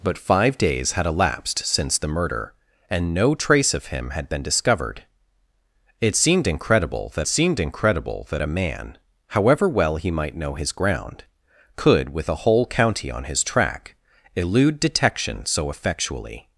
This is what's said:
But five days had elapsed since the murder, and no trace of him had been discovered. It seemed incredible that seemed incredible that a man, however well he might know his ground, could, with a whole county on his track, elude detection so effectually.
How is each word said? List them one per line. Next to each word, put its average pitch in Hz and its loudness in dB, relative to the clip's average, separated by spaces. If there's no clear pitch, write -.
But 90 -2
five 120 2
days 67 0
had 87 -2
elapsed 80 -2
since - -2
the 78 -2
murder, 76 -4
and 85 -2
no 117 2
trace 147 2
of - -6
him 62 -6
had 73 -6
been 73 -4
discovered. 71 -2
It 107 2
seemed 175 4
incredible 69 0
that 78 -2
seemed 160 2
incredible 73 -2
that 76 -2
a 76 -2
man, 82 -4
however 196 4
well 85 2
he 87 -2
might 78 -2
know 73 -6
his 73 -6
ground, - -2
could, 73 4
with 76 -4
a 82 0
whole 117 2
county 113 0
on 62 -8
his - -4
track, - -2
elude 131 2
detection - 0
so 73 -2
effectually. 58 -6